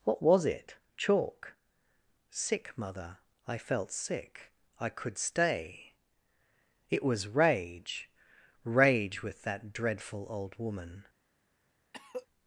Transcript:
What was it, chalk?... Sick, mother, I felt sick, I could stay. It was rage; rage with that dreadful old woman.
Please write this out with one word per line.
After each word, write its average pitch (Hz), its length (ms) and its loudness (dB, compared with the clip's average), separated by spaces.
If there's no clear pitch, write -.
What - 180 0
was 165 240 6
it, - 300 -2
chalk?... - 580 0
Sick, - 460 -2
mother, 95 420 -8
I 120 100 -4
felt 107 340 -2
sick, - 600 -8
I 113 100 -2
could - 280 -6
stay. 110 760 -2
It - 120 2
was 110 240 2
rage; 101 840 2
rage 120 580 4
with 101 200 -8
that 104 300 -6
dreadful 107 560 -4
old 98 300 -6
woman. 98 460 -6